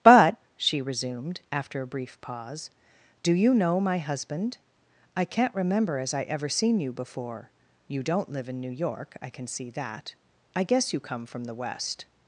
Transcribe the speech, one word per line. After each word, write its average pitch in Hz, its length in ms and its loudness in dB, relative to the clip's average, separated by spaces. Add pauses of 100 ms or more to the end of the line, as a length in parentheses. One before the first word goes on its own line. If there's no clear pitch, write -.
"But," 220 340 12 (200)
she - 240 -2
resumed, 127 600 -6 (100)
after 143 300 -4
a 131 60 -6
brief 127 340 -8
pause, 123 500 -12 (520)
"do 170 100 2
you 208 200 4
know 185 280 2
my 185 180 0
husband? 151 580 -6 (600)
I 180 80 0
can't 240 300 -2
remember 185 440 0
as 131 140 -4
I 139 100 -2
ever 147 260 -4
seen 226 300 0
you 131 140 -2
before. 120 580 -10 (360)
You 139 160 -6
don't 170 280 -2
live 131 180 -8
in 127 120 -8
New 127 100 -6
York: 131 500 -6
I 131 80 -10
can 123 180 -12
see 123 240 -10
that. 120 440 -10 (400)
I 185 80 0
guess 247 300 2
you 147 80 -2
come 120 240 -6
from 123 200 -10
the 117 100 -10
West." - 500 -8 (240)